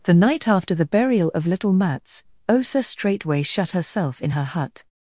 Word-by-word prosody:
The 180 - +3
night 235 - +4
after 195 -3 +2
the 165 -3 0
burial 210 - +2
of 160 0 -2
little 190 +3 0
Mats, 185 -8 -1 0.3
Osa 255 +4 +3
straightway 195 - -1
shut 165 +3 -1
herself 170 - -2
in 150 - -3
her 145 0 -2
hut. 135 +1 -7
185 Hz, 180 wpm, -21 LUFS, 155-210 Hz, 0.3 s, night